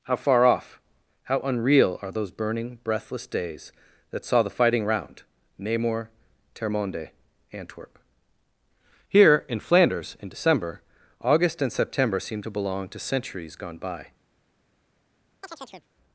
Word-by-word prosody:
How 125 - +1
far 125 -1 +4
off, 125 - +2 0.4
how 135 +1 0
unreal 130 -5 +3
are 95 -1 -7
those 105 -3 -4
burning, 115 +2 -5
breathless 110 -1 -4
days 85 -3 -6 0.4
that - - -7
saw 120 - +4
the 105 - -3
fighting 120 0 +2
round 105 -2 -3 0.4
Namur, 115 +2 -2 0.5
Termonde, 105 -7 -4 0.4
Antwerp. - - -13 1.1
Here 160 -7 +7
in 115 -4 -4
Flanders, 175 - +3
in 100 - -11
December, 125 - 0 0.4
August 155 +7 +2
and 130 -5 0
September 115 -8 0
seem 105 +1 -6
to 110 - -8
belong 95 -2 -4
to - - -12
centuries 105 - -5
gone 85 -2 -11
by. - - -8
115 Hz, 125 wpm, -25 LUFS, 100-130 Hz, 1.1 s, Here